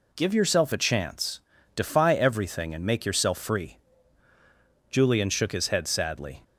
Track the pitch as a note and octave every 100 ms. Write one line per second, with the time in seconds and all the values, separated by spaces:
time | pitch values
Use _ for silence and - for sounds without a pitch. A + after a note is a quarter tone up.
0 | _ - F3+ A3 F#3+ F3 D3 G#2 - A#2
1 | E2 - - - _ _ _ - G2+ D#3
2 | E3 D#3 C3 A2 F#2 - E2 D#2+ F#2+ A#2
3 | G2+ F#2 G2+ F2 - G#2+ D#2+ - _ _
4 | _ _ _ _ _ _ _ _ _ C3
5 | C3 A#2 G2 - A2 F#2 - F#2+ D#2 -
6 | E2 D2 C#2+ C2 _